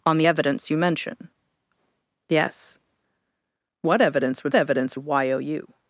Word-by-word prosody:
"On 160 -1 +3
the 160 +1 +4
evidence 150 -5 +1
you 155 - +1
mention?" 170 -2 -2 1.0
"Yes." - - -1 1.0
"What - - +2
evidence 135 -1 +1
would 145 - -2
evidence 130 -2 +1
YOU? 135 +1 -3
145 Hz, 110 wpm, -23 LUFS, 130-155 Hz, 1.0 s, the